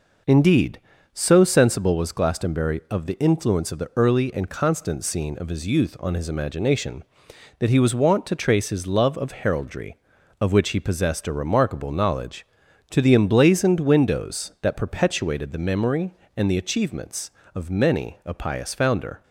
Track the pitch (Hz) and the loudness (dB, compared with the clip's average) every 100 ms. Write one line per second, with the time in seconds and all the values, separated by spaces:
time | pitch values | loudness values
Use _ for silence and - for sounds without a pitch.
0 | _ _ - 139 160 151 71 - _ _ | _ _ 4 6 6 4 2 -6 _ _
1 | _ - - 175 185 - 120 110 92 82 | _ -8 4 6 6 6 4 2 0 0
2 | 82 - 82 - 92 80 80 78 _ 101 | -2 -2 -2 -2 -4 -2 -2 -4 _ -8
3 | 80 92 156 160 120 90 80 78 - - | -6 -2 0 0 0 -2 -2 -8 -6 0
4 | 120 127 127 - 92 - 151 160 - 73 | 2 2 -2 -4 -6 -2 -2 -2 -4 -6
5 | - 87 76 71 85 82 82 156 107 - | -6 -4 -6 -6 -8 -6 -2 0 0 -4
6 | 90 87 80 78 73 78 117 143 71 62 | -6 -4 -4 -4 -6 -4 -2 -2 -4 -12
7 | - _ _ - - _ 113 131 123 120 | -18 _ _ -20 -20 _ 2 4 2 2
8 | 147 202 - 170 - 107 - 98 92 101 | 2 2 -2 -4 0 0 0 -8 -2 0
9 | 127 147 135 - 110 78 67 65 50 - | 0 -2 -8 -4 -2 -2 -6 -12 -14 -16
10 | _ _ _ _ 98 101 - 98 - 85 | _ _ _ _ 2 2 2 -4 -2 -2
11 | 87 80 - 73 73 113 127 76 71 78 | -2 -2 -6 -4 0 2 0 -2 -6 0
12 | 104 69 62 - _ _ _ _ _ - | 0 -2 -6 -14 _ _ _ _ _ 2
13 | 131 123 101 110 151 185 190 175 139 147 | 6 6 6 6 6 6 2 2 4 4
14 | 127 69 50 - - _ 104 - - - | 4 0 -4 -10 -12 _ -4 -2 -8 -2
15 | 180 - 87 73 71 80 87 95 117 147 | -2 -2 -4 -4 -6 -6 -4 -2 -2 -2
16 | 180 _ _ - 101 92 - 233 202 71 | -6 _ _ -2 0 0 -2 -4 -4 -6
17 | - - - _ _ 92 82 95 127 95 | -10 -12 -14 _ _ -10 -4 0 2 0
18 | 60 - - 85 - 65 - - 131 104 | -4 -12 -12 -8 -6 -8 -10 -2 -2 -2
19 | - - _ | -6 -14 _